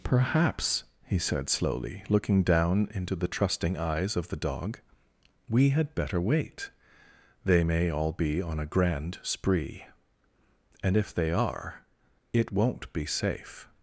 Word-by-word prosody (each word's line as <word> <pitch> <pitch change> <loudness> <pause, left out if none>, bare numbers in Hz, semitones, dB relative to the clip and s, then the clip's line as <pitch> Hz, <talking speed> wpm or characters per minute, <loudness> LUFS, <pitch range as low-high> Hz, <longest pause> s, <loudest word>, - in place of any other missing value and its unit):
"Perhaps," 130 +5 +2 0.2
he - - -1
said - - -1
slowly, 90 +10 -1
looking 105 -2 +4
down 90 +4 +3
into 95 -1 -3
the 90 0 -2
trusting 90 +1 0
eyes 85 +5 -1
of 90 -1 -2
the - - -5
dog, - - -4 0.7
"we 130 +5 +6
had 155 +2 0
better 90 -4 -1
wait. 145 - -1 0.7
They 90 -3 +5
may 85 +1 +2
all 80 0 -1
be 80 +1 -1
on 80 -4 -4
a 75 - -3
grand 85 0 0
spree. 95 -5 -1 1.0
And 95 0 +2
if 105 -1 +1
they 80 -2 0
are - - -2 0.5
it 115 -3 +2
won't 105 +5 0
be 80 -3 -3
safe. - - -3
90 Hz, 145 wpm, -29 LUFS, 85-105 Hz, 1.0 s, we